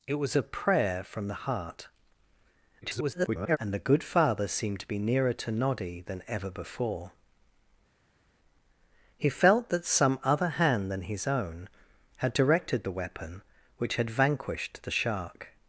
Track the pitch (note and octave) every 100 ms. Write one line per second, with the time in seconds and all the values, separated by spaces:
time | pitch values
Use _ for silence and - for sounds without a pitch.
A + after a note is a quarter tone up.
0 | - D3 C#3 C#3+ - - - F3+ G#2 F2+
1 | F#2 - G2+ F#2 - A2+ E2 - - _
2 | _ _ _ _ _ _ _ _ - A2+
3 | D3 F3 - G#2+ G2+ D#3 G#2 G2 - D3+
4 | - F3+ D3 G#2 G2+ - G#2+ G2 - G2+
5 | G#2+ B2+ C3 A#2+ - A2 C3 B2+ F#2 F2
6 | - F#2 - A2 F#2+ F#2 E2+ - A#2+ F2+
7 | F2+ _ _ _ _ _ _ _ _ _
8 | _ _ _ _ _ _ _ _ _ _
9 | _ _ D3 - F3+ A3 A3+ F3 - -
10 | C#3 C3 C3 D3 F3 C#3+ E3 A2+ F#2+ F#2+
11 | F2+ G2+ C3+ C3+ F#2 E2 F#2 _ _ _
12 | _ - B2+ - C3+ E3+ - A#2+ G2 F2+
13 | F2+ - E2 F2+ _ _ _ _ A#2+ -
14 | A2+ A2+ C3+ C#3+ - - - - - -
15 | A#2 G2+ F2 - - _